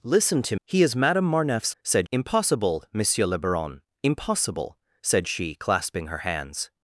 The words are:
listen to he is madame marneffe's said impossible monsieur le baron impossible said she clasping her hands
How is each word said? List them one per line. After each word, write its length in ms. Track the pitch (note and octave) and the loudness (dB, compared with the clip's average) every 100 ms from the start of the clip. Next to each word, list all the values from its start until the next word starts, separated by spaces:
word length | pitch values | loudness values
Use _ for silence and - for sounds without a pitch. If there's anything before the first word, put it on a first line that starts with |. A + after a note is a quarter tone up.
listen 380 | - F#3 - D#3 | 4 2 4 0
to 140 | - G2+ | 0 -4
he 200 | _ F#3+ | _ 4
is 100 | E3 | 4
madame 300 | A#2+ C#3 F#3 | 4 2 2
marneffe's 500 | F#3 D#3+ D3+ A2+ - - | 2 2 2 0 -2 -8
said 280 | - A2 F2+ | 0 0 2
impossible 720 | B2+ B2+ A3+ - C3 G2+ D#2+ - | -2 0 0 2 0 2 0 -4
monsieur 320 | G#2+ G#2 - | -2 0 2
le 140 | F#2 F2+ | 0 0
baron 420 | F#2 F2 D#2 C2+ _ _ | 0 -2 -4 -10 _ _
impossible 720 | C#3 D3+ - G#3 - E2 B1+ - _ _ | -2 -2 -2 -2 -2 -4 -8 -10 _ _
said 280 | - G2+ E2+ | 0 0 0
she 280 | - E2+ D2 | -6 -6 -6
clasping 520 | - F#2+ - F#2 D#2+ | 0 0 0 -8 -8
her 200 | D#2 F2+ | -8 -4
hands 420 | D#2+ C#2 D2 - _ | -6 -6 -10 -12 _